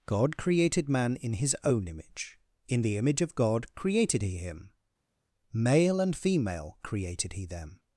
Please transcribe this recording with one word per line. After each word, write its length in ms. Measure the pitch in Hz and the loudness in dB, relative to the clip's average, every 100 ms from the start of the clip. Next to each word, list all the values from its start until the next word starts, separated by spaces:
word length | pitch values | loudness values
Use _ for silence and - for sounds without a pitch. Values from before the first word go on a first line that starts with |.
God 300 | - 101 135 | -2 0 0
created 540 | - 180 175 170 175 143 | 0 0 2 4 2 0
man 260 | 135 120 | 2 2
in 180 | 127 120 | -2 -4
his 220 | 104 135 - | -2 0 0
own 240 | 147 120 90 | 2 0 0
image, 520 | 80 - - - - _ _ - | -10 -14 -14 -14 -16 _ _ -2
in 140 | 123 | 0
the 160 | 113 104 | 0 2
image 240 | 131 147 | 2 2
of 140 | 170 | -2
God 380 | - 113 113 - | 2 2 2 -2
created 460 | - 190 208 220 117 | -6 0 2 2 0
he 160 | 101 90 | -2 -4
him, 360 | 87 80 95 _ _ _ _ _ _ _ _ | -10 -12 -16 _ _ _ _ _ _ _ _
male 480 | 113 117 151 180 190 | 0 4 6 4 2
and 140 | 190 | 0
female 680 | 170 196 185 101 87 76 - | 0 2 2 0 -4 -10 -14
created 520 | - 107 90 87 - | -6 -6 -4 -6 -6
he 100 | - | -6
them. 380 | 90 85 78 92 _ | -8 -10 -12 -16 _